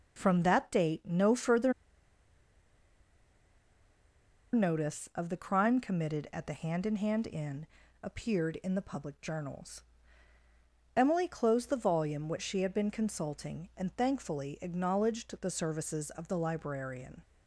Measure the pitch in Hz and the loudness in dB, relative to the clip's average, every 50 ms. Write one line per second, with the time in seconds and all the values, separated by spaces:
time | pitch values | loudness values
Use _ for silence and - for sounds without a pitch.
0 | _ _ _ - - 202 180 180 165 185 190 254 - - - 214 170 156 160 - | _ _ _ 2 4 4 4 6 6 6 4 4 4 2 2 2 2 2 0 -2
1 | _ - 170 175 196 208 247 247 - - 233 233 233 262 254 _ _ _ _ _ | _ -2 2 4 6 6 4 4 4 4 4 4 4 2 0 _ _ _ _ _
2 | _ _ _ _ _ _ _ _ _ _ _ _ _ _ _ _ _ _ _ _ | _ _ _ _ _ _ _ _ _ _ _ _ _ _ _ _ _ _ _ _
3 | _ _ _ _ _ _ _ _ _ _ _ _ _ _ _ _ _ _ _ _ | _ _ _ _ _ _ _ _ _ _ _ _ _ _ _ _ _ _ _ _
4 | _ _ _ _ _ _ _ _ _ _ - 233 202 170 165 156 151 151 - - | _ _ _ _ _ _ _ _ _ _ 2 4 4 4 4 2 0 -2 -2 -6
5 | - - _ - 175 170 185 165 - - 196 190 202 226 247 254 - - 190 170 | -12 -8 _ -6 -4 -4 -6 -8 -4 0 2 4 4 6 4 2 2 0 -2 0
6 | 160 151 156 151 - - - 165 - - 147 - - 160 165 175 185 214 214 196 | 0 0 -2 -2 -4 -4 -10 -10 -8 -8 -8 -6 -4 -2 -2 -2 0 0 0 0
7 | 208 214 214 220 226 - - 156 151 147 139 139 156 _ - - - _ _ _ | 0 0 0 0 -2 -4 -4 -4 -4 -4 -6 -8 -10 _ -16 -20 -20 _ _ _
8 | - - _ - - 233 214 175 160 160 160 - - 190 185 196 - - - 147 | -12 -12 _ -6 -2 0 0 2 0 0 -2 -4 -4 -2 -2 -2 -4 -6 -10 -8
9 | 143 147 143 _ - - 160 156 147 135 - - - - - - - _ _ _ | -8 -10 -14 _ -8 -6 -6 -4 -6 -8 -10 -12 -14 -16 -16 -18 -18 _ _ _
10 | _ - - - - _ _ _ _ _ _ _ _ _ _ _ _ _ _ 247 | _ -20 -20 -20 -20 _ _ _ _ _ _ _ _ _ _ _ _ _ _ 4
11 | 254 277 330 349 359 339 - - - 226 226 240 240 - 285 247 214 202 170 160 | 4 6 4 2 2 -2 -2 2 4 4 4 4 2 0 -2 2 2 2 4 4
12 | 156 147 147 147 151 156 165 - - - - 190 185 190 185 214 208 208 - - | 2 0 -2 -4 -2 -4 -4 -4 -4 -2 0 0 0 0 0 0 0 0 0 -2
13 | 220 208 - - 165 151 147 - - 151 147 143 170 - _ - 185 180 - - | -2 -2 -2 -4 -4 -4 -4 -6 -8 -8 -8 -8 -10 -14 _ -6 -6 -4 0 0
14 | 240 262 277 254 - - 160 143 139 139 147 - - 180 170 180 180 180 190 202 | 0 0 0 -2 -4 -6 -6 -4 -4 -8 -8 -8 -8 -6 -4 -2 0 2 2 2
15 | 214 226 220 233 - - - - - 185 - - 175 160 156 160 156 - 160 156 | 2 0 0 -2 -10 -12 -12 -6 -6 -6 -4 -2 -2 -2 -2 -4 -4 -4 -4 -6
16 | 147 - - - 170 - 196 175 165 160 165 160 - 147 143 135 135 131 127 127 | -6 -6 -10 -12 -6 -4 -2 -2 -2 -2 -4 -4 -6 -6 -6 -6 -6 -8 -10 -10
17 | 127 - - - - _ _ _ _ | -14 -16 -18 -18 -20 _ _ _ _